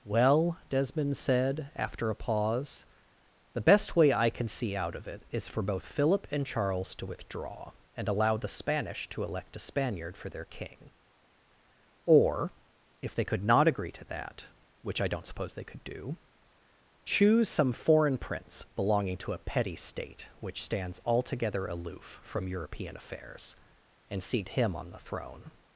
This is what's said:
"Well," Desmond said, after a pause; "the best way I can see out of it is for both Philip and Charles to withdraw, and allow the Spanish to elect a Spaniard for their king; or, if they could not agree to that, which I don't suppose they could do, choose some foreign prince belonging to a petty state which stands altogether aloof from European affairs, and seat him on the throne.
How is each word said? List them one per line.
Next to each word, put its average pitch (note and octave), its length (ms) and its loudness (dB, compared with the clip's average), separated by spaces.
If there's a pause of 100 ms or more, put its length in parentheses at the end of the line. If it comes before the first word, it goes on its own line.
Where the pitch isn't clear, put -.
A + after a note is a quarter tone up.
"Well," C#3 560 4 (100)
Desmond C#3+ 480 0
said, C3+ 580 0
after A2+ 340 -4
a A2 60 -2
pause; A2+ 720 -2 (680)
"the A#2+ 80 -4
best F#3+ 340 6
way D#3 160 8
I A#2 200 4
can A#2 160 -4
see G#2 280 0
out E2+ 200 -2
of - 120 -10
it F2 220 -12
is - 180 -4
for - 140 -4
both G2 240 -2
Philip D#3+ 460 0
and C#3 140 -2
Charles F#2+ 500 -2
to - 100 -8
withdraw, - 680 -10 (220)
and G#2+ 120 -4
allow G#2+ 280 4
the A2+ 120 -4
Spanish C3 600 -4
to - 140 -6
elect F2+ 320 -6
a - 100 -4
Spaniard F#2 520 -4
for - 120 -10
their E2 160 -10
king; - 440 -14 (1160)
or, C3 440 6 (520)
if A2 100 -6
they A2+ 100 0
could G2 200 0
not B2 240 6
agree G2 240 0
to - 140 -12
that, - 400 -10 (360)
which - 180 -4
I G2 80 2
don't F2 200 -4
suppose - 260 -6
they G2 100 -10
could - 200 -14
do, - 340 -8 (880)
choose G#3+ 420 6
some C3 240 2
foreign D3+ 460 4
prince - 460 -6 (120)
belonging G2 440 0
to - 140 -4
a - 100 -8
petty G#2+ 320 -2
state - 640 -6
which - 240 -4
stands F#2 420 -4
altogether A#2 640 -2
aloof F2 560 -8
from F#2+ 240 -6
European F2 500 -8
affairs, - 580 -10 (540)
and G2 140 -4
seat - 340 0
him A2 180 0
on D#2+ 140 -10
the - 100 -16
throne. - 520 -10 (240)